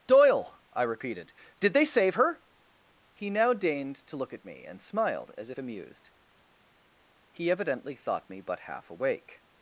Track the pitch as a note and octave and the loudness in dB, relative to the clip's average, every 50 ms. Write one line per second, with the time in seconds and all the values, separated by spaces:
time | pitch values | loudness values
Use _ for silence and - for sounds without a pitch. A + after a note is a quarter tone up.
0 | _ - B3+ C#4 C#4+ C#4 G3+ A#2+ F2+ - - - _ _ _ A2+ B2 A#2 A2+ - | _ 8 8 8 8 8 6 2 -2 -6 -16 -20 _ _ _ -2 -2 -2 -2 -4
1 | - B2+ G#2+ F2 E2 - _ - - - _ _ G3 G3+ E3 C#4 D#4 D4 - A#3+ | -6 -8 -8 -8 -10 -16 _ -20 -20 -20 _ _ 0 4 4 4 4 4 4 4
2 | F#3+ F#3+ - G3 C4+ E4+ E4 - _ _ _ _ _ _ _ _ _ _ _ _ | 4 4 4 4 2 2 2 -4 _ _ _ _ _ _ _ _ _ _ _ _
3 | _ _ _ - G#3 G3+ G3+ G#3+ A3+ B3 B3 G3 G3 E3 D3 C#3 C#3 C3+ C#3 - | _ _ _ -10 -8 -4 0 2 2 2 2 2 0 -2 -2 -2 -6 -8 -10 -14
4 | - - - C#3 C3 - - - _ F#2+ D2 C2 B1+ D#2 F2 - - - - G#3+ | -14 -14 -8 -8 -8 -8 -8 -16 _ -18 -18 -16 -16 -16 -16 -16 -16 -6 -4 -2
5 | A3+ F3+ G#2+ C#2 - - - - A2+ A#2 C3 - C3 B2 A2+ F#2+ D2+ B1+ - - | -2 -2 -2 -4 -8 -12 -14 -14 -12 -12 -10 -10 -10 -10 -10 -12 -12 -14 -18 -20
6 | _ - _ _ _ _ _ _ _ _ _ _ _ _ _ _ _ _ _ _ | _ -20 _ _ _ _ _ _ _ _ _ _ _ _ _ _ _ _ _ _
7 | _ _ _ _ _ _ _ - E3+ E3+ F3+ F3+ G3+ D#3+ C3 A#2+ - D3 C#3 - | _ _ _ _ _ _ _ -4 -2 -2 0 0 -2 -4 -4 -4 -6 -12 -14 -8
8 | - - G2 E2 _ - F#2+ G2 F#2 - F2+ - - - C#2+ - - - E2+ F2+ | -6 -4 -4 -4 _ -12 -16 -14 -8 -8 -8 -8 -8 -12 -14 -14 -14 -16 -10 -4
9 | B2+ C3+ A2+ - _ - - - _ _ _ _ | -2 -2 -2 -4 _ -20 -20 -20 _ _ _ _